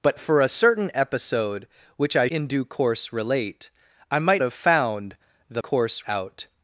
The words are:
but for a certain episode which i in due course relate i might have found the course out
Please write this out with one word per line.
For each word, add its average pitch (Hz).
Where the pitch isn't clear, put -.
but -
for 151
a 135
certain 220
episode 113
which 147
i 127
in 156
due 135
course 120
relate 113
i 143
might 175
have 123
found 110
the 117
course 117
out 101